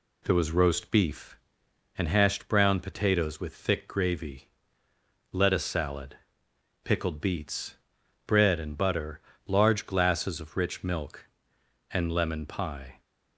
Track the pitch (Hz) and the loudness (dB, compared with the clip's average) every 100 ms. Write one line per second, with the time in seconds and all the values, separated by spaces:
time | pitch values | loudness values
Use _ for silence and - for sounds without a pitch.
0 | _ _ - 90 78 82 90 82 - 110 | _ _ 2 2 2 4 4 2 2 2
1 | 85 73 - - _ _ _ _ _ - | 2 -4 -16 -20 _ _ _ _ _ -6
2 | 82 101 101 - - 104 101 95 90 - | 0 4 4 2 0 2 4 2 -4 -2
3 | 101 90 78 78 78 - - 101 - 98 | 2 2 0 -4 -10 -6 -2 -2 -2 -2
4 | 92 87 76 67 _ _ _ _ _ _ | -2 -2 -6 -12 _ _ _ _ _ _
5 | _ _ _ 92 98 92 - 85 73 69 | _ _ _ 2 2 2 -2 -4 -4 -8
6 | 67 - _ _ _ _ _ _ - 107 | -12 -18 _ _ _ _ _ _ -2 -2
7 | 95 76 95 85 73 - - - _ _ | -2 -2 -4 -4 -8 -12 -12 -18 _ _
8 | _ _ - 107 104 82 76 73 95 82 | _ _ 0 4 4 2 -4 -2 -2 -2
9 | 76 78 _ _ - 98 107 107 - 92 | -6 -12 _ _ 0 4 4 2 -2 0
10 | 90 85 - 82 78 - 90 - 90 87 | 2 0 -4 -8 -8 -4 -4 -4 -4 -4
11 | 73 - - _ _ _ _ _ _ 92 | -6 -14 -20 _ _ _ _ _ _ -4
12 | 85 85 82 78 78 - 87 71 67 - | -2 0 -2 -4 -8 -6 -6 -8 -14 -20
13 | _ _ _ | _ _ _